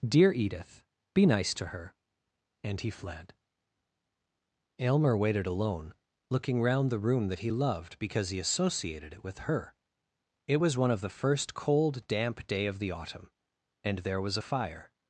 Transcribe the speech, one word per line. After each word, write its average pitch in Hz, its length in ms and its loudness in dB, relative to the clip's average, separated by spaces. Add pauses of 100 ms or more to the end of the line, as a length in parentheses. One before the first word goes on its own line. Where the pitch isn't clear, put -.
'Dear 160 260 6
Edith! 92 500 -4 (300)
Be 196 120 8
nice 107 280 4
to 92 140 -6
her.' 87 260 -12 (680)
And 98 180 -4
he 113 80 -2
fled. 85 440 -10 (1500)
Aylmer 131 360 4
waited 101 300 2
alone, 92 480 -2 (380)
looking 131 300 0
round 131 280 2
the 120 80 0
room 113 300 2
that 92 120 -2
he 113 120 -2
loved 110 480 -2
because 104 320 -2
he 95 100 -4
associated 80 720 -2
it - 120 -16
with 95 160 -10
her. - 340 -4 (760)
It 143 100 2
was 156 220 2
one 127 140 4
of 107 80 0
the 98 100 -4
first - 440 -2
cold 147 520 0
damp 117 400 -2
day 101 200 0
of 98 120 -2
the 101 140 -2
autumn, 82 380 -10 (540)
and 101 160 -2
there 95 200 -2
was 98 180 -4
a 107 40 -2
fire. 113 520 -6 (180)